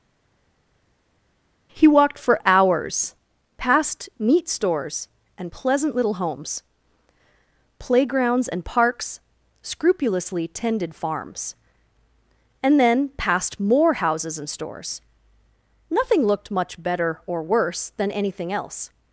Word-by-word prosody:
He 315 - +7
walked 290 -1 +6
for 240 - +2
hours, 185 -3 +4 0.4
past 295 +8 +1
neat 320 +10 +3
stores 160 - -2 0.3
and 175 -2 -9
pleasant 275 - -1
little 225 -4 0
homes, 160 -5 -5 1.2
playgrounds 250 -1 +2
and 175 0 -6
parks, 240 0 0 0.4
scrupulously 195 - -1
tended 190 -3 -4
farms, 160 -1 -6 1.1
and 275 +1 +5
then 250 +3 +4
past 180 +2 -1
more 280 +10 +4
houses 160 -4 -2
and 150 0 -10
stores. - - -7 0.9
Nothing 440 - +2
looked 205 0 -1
much 180 -3 -4
better 170 -2 -2
or 170 -2 -4
worse 180 -1 -1
than 205 -1 -1
anything 195 -3 -4
else. 205 - -6
205 Hz, 105 wpm, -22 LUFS, 175-265 Hz, 1.2 s, He